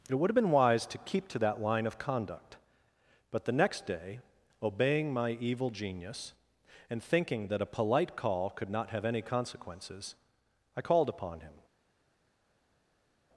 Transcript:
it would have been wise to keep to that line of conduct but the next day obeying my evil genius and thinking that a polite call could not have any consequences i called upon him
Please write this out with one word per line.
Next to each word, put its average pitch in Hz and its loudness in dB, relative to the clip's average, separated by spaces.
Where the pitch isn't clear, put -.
it 131 2
would 165 2
have 220 -2
been 226 6
wise 123 6
to - -10
keep - -2
to 123 -4
that 107 2
line 110 2
of 110 -4
conduct 107 -4
but - -4
the 120 0
next 160 2
day 92 -6
obeying 135 2
my 120 0
evil 120 -2
genius 98 -8
and 117 -4
thinking 139 0
that 101 0
a 101 0
polite 120 0
call 95 -2
could 98 -8
not 110 -4
have 107 -4
any 117 0
consequences 98 -8
i 135 -4
called 160 4
upon 82 -8
him 78 -18